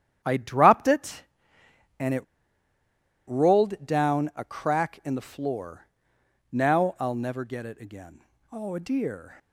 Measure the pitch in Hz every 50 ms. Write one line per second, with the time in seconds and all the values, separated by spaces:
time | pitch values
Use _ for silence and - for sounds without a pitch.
0 | _ _ _ _ _ 131 131 131 117 - 127 131 147 185 220 - - 262 294 302
1 | - - - - - _ _ _ _ _ _ _ _ _ _ _ _ _ _ _
2 | 135 131 131 127 - _ _ _ _ _ _ _ _ _ _ _ _ _ _ _
3 | _ _ _ _ _ - 123 131 151 175 196 208 214 202 196 - 139 - 156 147
4 | 147 147 143 147 147 151 _ - 123 _ - - - 156 147 156 165 - - -
5 | _ 143 135 127 - - - - 139 139 131 107 90 85 82 - - _ _ _
6 | _ _ _ _ _ _ _ _ _ _ - 123 131 143 156 170 180 180 - -
7 | 131 127 123 120 120 127 127 131 127 113 127 120 113 117 110 - 120 101 104 95
8 | 92 87 - - _ _ _ _ _ _ - 220 214 202 180 175 170 - 262 269
9 | 226 143 104 87 82 - - - _ _